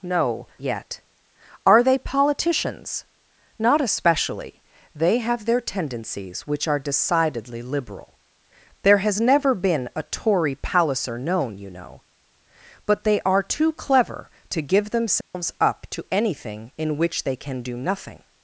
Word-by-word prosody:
"No; 180 -1 -1
yet. - - -6 0.6
Are 230 +2 +9
they 260 +1 +4
politicians?" 285 +5 0 0.5
"Not 240 +7 +4
especially. 170 - 0 0.3
They 165 +9 +2
have 240 -2 -2
their 235 +2 +2
tendencies, 120 - -6
which 145 +1 -2
are 145 -2 +1
decidedly 135 -5 0
liberal. 125 -6 -8 0.6
There 200 +1 +8
has 205 +1 0
never 270 +3 +4
been 170 - -1
a 155 - -3
Tory 165 - 0
Palliser 135 -8 0
known, 135 - -2
you 100 -1 -12
know. 90 -1 -16 0.8
But 210 0 +1
they 210 -1 +3
are 190 +1 +3
too 310 +10 0
clever 265 -5 +1 0.2
to 165 - -2
give 200 +8 +1
themselves 220 -6 -1
up - - +1
to - - -7
anything 135 - -3
in 155 -1 -2
which 170 +2 -1
they 130 - -2
can 130 -1 -8
do 120 0 -7
nothing. 185 +11 -5
175 Hz, 135 wpm, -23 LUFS, 135-220 Hz, 0.8 s, Are